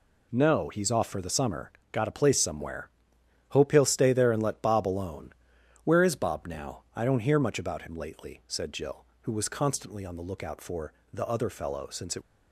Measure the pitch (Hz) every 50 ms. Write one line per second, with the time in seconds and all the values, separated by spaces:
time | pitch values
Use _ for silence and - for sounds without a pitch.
0 | _ _ _ _ _ _ - 120 143 160 151 107 78 - - 107 101 - 120 113
1 | 104 - - 101 90 113 - - 135 113 82 65 - - _ _ _ _ - 117
2 | 110 104 - - 147 143 123 - - 90 78 73 71 69 65 - - _ _ _
3 | _ _ _ _ _ _ _ _ _ _ - 135 143 - - 147 135 - - -
4 | 139 131 127 127 123 120 113 110 110 107 - _ - 110 113 110 95 98 92 98
5 | 95 87 78 67 64 64 - _ _ _ _ _ _ _ _ - _ 156 160 170
6 | 180 185 143 - - 87 76 - - - 80 80 73 67 - - _ _ _ 110
7 | 117 131 135 120 104 135 151 151 139 104 - - 90 92 80 76 - - 82 80
8 | 76 78 - - - 69 67 - _ _ - - 87 76 - - 78 69 - -
9 | _ _ _ _ _ - 110 107 104 - - - 147 143 139 - - 95 101 104
10 | 95 90 85 85 85 90 95 - - 80 76 - - - 90 82 78 73 _ _
11 | _ _ - - 104 - 117 117 123 98 - - 82 71 69 69 67 - - -
12 | 101 85 - - - _ _ _ _ _